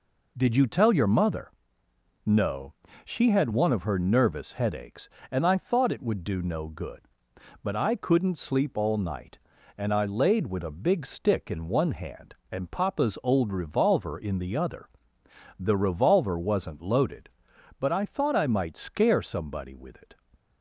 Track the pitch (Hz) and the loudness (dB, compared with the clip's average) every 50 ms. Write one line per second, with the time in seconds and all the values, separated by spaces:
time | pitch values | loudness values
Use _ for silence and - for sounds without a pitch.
0 | _ _ _ _ _ _ _ 117 127 123 113 131 139 113 - 175 208 233 220 151 | _ _ _ _ _ _ _ 0 2 4 4 4 2 4 4 4 4 6 6 4
1 | 113 98 104 156 208 220 120 71 - - _ _ _ _ _ _ _ _ _ _ | 4 4 4 4 4 2 0 -4 -8 -12 _ _ _ _ _ _ _ _ _ _
2 | _ _ _ _ _ 107 104 107 98 80 69 69 67 69 - _ _ - - - | _ _ _ _ _ 2 4 4 4 2 -2 -4 -8 -12 -16 _ _ -20 -20 -20
3 | - - - - 233 247 202 208 156 120 104 117 165 170 127 95 - 104 101 92 | -16 -16 -2 2 2 4 4 4 2 2 2 2 2 2 2 0 0 0 0 2
4 | 90 92 107 127 127 104 73 76 67 - - - 123 107 85 65 62 - _ - | 2 4 4 4 4 4 2 -2 -10 -10 -4 -2 -2 -2 -2 -4 -12 -14 _ -18
5 | - - _ - - - - 131 160 175 190 190 _ _ 240 247 262 226 143 107 | -20 -20 _ -20 -14 -4 -4 0 2 2 0 0 _ _ 0 2 2 0 0 -2
6 | - 117 110 98 82 98 95 92 87 90 82 80 78 80 78 80 82 65 60 - | -2 -4 -4 -2 -2 -2 -2 -2 -2 -2 -4 -4 -6 -8 -8 -8 -8 -8 -8 -14
7 | _ _ _ _ _ _ _ - - - - - - 107 98 107 123 196 240 - | _ _ _ _ _ _ _ -20 -20 -20 -20 -8 -6 -4 -2 0 0 -2 -2 -4
8 | - - 170 170 175 185 175 - - - 139 135 139 139 _ 107 107 107 110 107 | 2 2 2 4 4 0 -2 -4 -6 -2 0 0 0 0 _ 0 0 0 0 0
9 | 95 85 71 62 62 - - _ _ _ _ _ _ - _ - 101 104 104 104 | 0 -2 -4 -6 -10 -16 -20 _ _ _ _ _ _ -20 _ -6 -2 0 0 0
10 | 104 101 101 110 139 175 226 226 160 98 92 90 82 80 76 82 107 165 196 175 | 0 0 0 0 2 2 2 2 0 -2 -4 -4 -4 -6 -8 -4 0 0 0 0
11 | 135 - - - _ 208 175 - _ - - 80 82 82 98 123 175 170 117 73 | -2 -10 -12 -2 _ 0 0 0 _ -6 -6 -6 -4 -2 0 0 0 0 -2 -4
12 | 85 73 58 - - - - _ _ _ 98 95 92 - - - 180 196 - - | -8 -10 -10 -14 -18 -20 -20 _ _ _ -8 -8 -8 -6 -4 -2 -2 -2 0 0
13 | 139 110 - - - 127 131 135 123 104 98 92 85 78 80 117 156 208 196 127 | -2 -2 -2 -4 -2 0 2 2 2 0 -2 -4 -4 -2 -2 0 2 2 2 0
14 | 90 82 76 - - 104 98 92 92 90 101 143 175 143 - - - _ _ _ | -2 -6 -8 -6 -4 -4 -2 -2 -2 -2 -2 -2 -2 -4 -6 -10 -16 _ _ _
15 | _ _ _ _ _ _ - - - - - - 92 107 104 98 101 98 90 85 | _ _ _ _ _ _ -20 -20 -20 -20 -14 -4 0 0 2 2 2 0 2 2
16 | 123 151 196 190 127 101 87 85 85 101 104 98 - - 76 71 82 92 110 135 | 4 4 4 4 2 0 -2 -2 0 0 0 -2 -2 -6 -12 -10 -4 0 2 2
17 | 135 - - - - - _ _ _ _ _ - - - - _ 135 139 165 190 | 2 0 -2 -12 -18 -20 _ _ _ _ _ -20 -20 -20 -10 _ -2 -2 0 -2
18 | 208 - _ - 277 302 285 214 160 131 110 101 90 85 - - - - _ - | -4 -4 _ -2 -2 0 0 0 0 2 0 0 -2 -4 -8 -10 -14 -10 _ 2
19 | 214 240 196 113 - - - 90 80 73 71 73 69 67 67 64 65 64 60 - | 2 4 4 2 0 -4 -6 -6 -6 -6 -8 -8 -10 -10 -14 -16 -16 -18 -18 -20
20 | - _ - _ _ _ _ _ _ _ _ _ | -20 _ -20 _ _ _ _ _ _ _ _ _